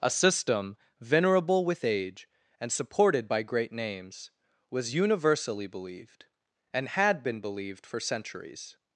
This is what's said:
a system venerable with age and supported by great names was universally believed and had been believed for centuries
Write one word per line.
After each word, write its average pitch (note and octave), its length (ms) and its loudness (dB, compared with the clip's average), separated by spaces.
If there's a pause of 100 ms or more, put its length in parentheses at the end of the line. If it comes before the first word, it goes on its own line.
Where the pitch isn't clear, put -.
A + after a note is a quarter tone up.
a B2+ 80 2
system A2 680 2 (220)
venerable F3+ 640 4
with E3+ 200 -2
age F#2+ 440 -2 (320)
and A#2+ 120 -6
supported C#3 580 2
by A2 140 0
great A#2 300 -2
names G2+ 580 -8 (400)
was B2+ 260 -4
universally D3+ 720 2
believed F#2 600 -12 (460)
and C3 160 -2
had G3 340 2
been A#2 180 -2
believed G2+ 460 -8
for - 140 -6
centuries - 800 -8 (180)